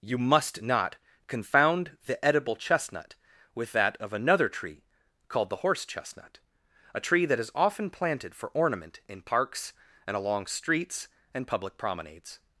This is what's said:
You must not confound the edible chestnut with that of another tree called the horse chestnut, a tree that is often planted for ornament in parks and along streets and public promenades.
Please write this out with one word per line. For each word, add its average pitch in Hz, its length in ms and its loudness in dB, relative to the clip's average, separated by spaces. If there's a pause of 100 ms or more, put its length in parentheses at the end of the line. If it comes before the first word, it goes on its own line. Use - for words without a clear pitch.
You 117 160 -2
must 131 440 2
not 110 360 0 (300)
confound 151 760 4
the - 200 -4
edible 139 300 2
chestnut - 600 -2 (400)
with 117 160 -6
that 107 260 2
of 104 140 -10
another 127 380 2
tree - 340 -10 (440)
called 107 220 0
the 98 80 -2
horse - 280 -2
chestnut, - 540 -14 (540)
a - 60 -4
tree 175 260 2
that 135 140 2
is 113 160 -4
often 202 340 2
planted 147 460 -4
for - 140 -8
ornament 113 580 -2
in 95 140 -14
parks - 500 -2 (340)
and 104 120 -2
along 101 300 0
streets - 600 -4 (260)
and 127 140 -4
public 95 300 -4
promenades. 85 640 -8 (180)